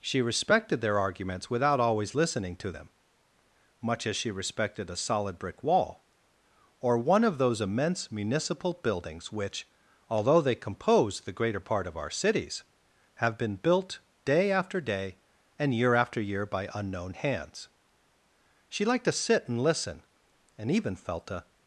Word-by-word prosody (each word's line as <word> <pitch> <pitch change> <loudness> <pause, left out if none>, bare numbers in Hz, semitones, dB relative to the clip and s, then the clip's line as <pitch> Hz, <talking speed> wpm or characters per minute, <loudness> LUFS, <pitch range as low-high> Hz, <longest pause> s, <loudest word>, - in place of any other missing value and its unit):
She 135 - +2
respected 205 - +3
their 105 -2 +2
arguments 95 0 -3
without 140 +3 +4
always 110 -2 +1
listening 145 - 0
to - - -7
them, - - -14 0.9
much 115 0 -2
as 105 -3 -1
she 115 - -1
respected 105 0 -4
a 85 -1 -3
solid 100 -4 -2
brick - - -10
wall, - - +2 0.7
or 120 -2 +3
one 190 - +5
of 220 - +3
those 125 -4 +2
immense 125 - -1
municipal 155 - -2
buildings 90 - -5
which, 100 -2 -5 0.4
although 110 +9 +5
they 130 -7 +2
compose 110 - +2
the 100 - -9
greater 115 +1 -1
part - - -2
of - - -13
our - - -7
cities, - - 0 0.5
have 115 -1 +1
been 115 -4 -3
built 180 - +2 0.3
day 175 +8 +4
after 190 0 +1
day 95 - -4 0.4
and 145 -3 +1
year 120 +1 +5
after 120 -1 +2
year 100 0 -3
by 95 -1 -4
unknown 95 -2 -6
hands. - - -4 1.0
She 205 - -1
liked 245 +1 +1
to - - +5
sit 225 - +2
and 120 -1 -2
listen, 160 +3 0 0.5
and - - -6
even - - +1
felt - - -8
a - - -9
115 Hz, 160 wpm, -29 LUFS, 100-155 Hz, 1.0 s, one